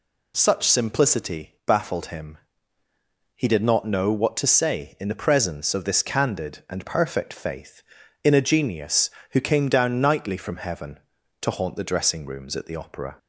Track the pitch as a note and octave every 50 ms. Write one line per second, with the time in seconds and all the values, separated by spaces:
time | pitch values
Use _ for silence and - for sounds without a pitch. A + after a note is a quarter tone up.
0 | _ _ _ _ _ _ _ - - - - - - - - B2+ A2+ A2 - -
1 | D3 C3+ - A#2 - - F2+ D#2+ D2+ - _ _ _ - A2 G#2 G#2 - F#2 F2
2 | E2 - E2+ D#2+ D#2 D2+ D#2 - _ _ _ _ _ _ _ _ _ _ _ _
3 | _ _ _ _ _ _ _ _ - A2+ A2+ G2+ G#2 A#2+ A#2 A2 - A2 G2+ F#2+
4 | F#2+ G2+ A2 G#2 A2 - - - - C3+ - - D#3+ D#3+ A#2+ D#2 - - - _
5 | G2 G2+ G#2+ - - - D3 C#3 A2 F2+ D#2 D2 - - - G2 E2+ G2 F#2 -
6 | - - - C3+ C#3 C3 G#2 D#2+ D#2 D2+ - - _ - F#2 F#2+ - - - -
7 | E3 C#3+ - - - - - - - E2 C#2 C2+ - - - - _ _ - -
8 | - _ _ _ - D3 D3 C#3 C#3 - D#3+ D#3 D3+ A#2+ F2 D#2 D2 E2 - -
9 | - - - - - _ - C3+ - - D#3 D3 C#3+ C3+ C3+ C3 B2 B2 B2 B2
10 | C3+ C#3+ D#3 D3 - G#2 F#2+ F2+ - - F2 - - - E2+ - - C#2+ C#2+ -
11 | _ _ _ _ _ _ _ _ - A#2 - - F#2+ F2+ - G#2 F#2+ - F2+ E2+
12 | - - - D#2+ D2 C2 C2+ C#2 C2+ C2+ - - - - D#2+ D#2+ D2+ - - -
13 | C#2 C2+ C#2 - _